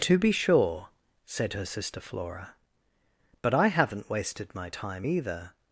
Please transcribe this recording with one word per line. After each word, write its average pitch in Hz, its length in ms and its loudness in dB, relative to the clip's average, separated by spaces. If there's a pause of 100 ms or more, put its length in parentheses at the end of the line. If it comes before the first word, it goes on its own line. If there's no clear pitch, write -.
"To 180 160 6
be 214 140 4
sure!" 101 580 2 (360)
said - 280 -4
her 98 120 -6
sister - 340 -8
Flora, 92 540 -10 (880)
"but 117 100 2
I 160 160 6
haven't 147 400 0
wasted 104 460 -4
my 90 160 -6
time 95 400 -6
either. 101 480 -4 (180)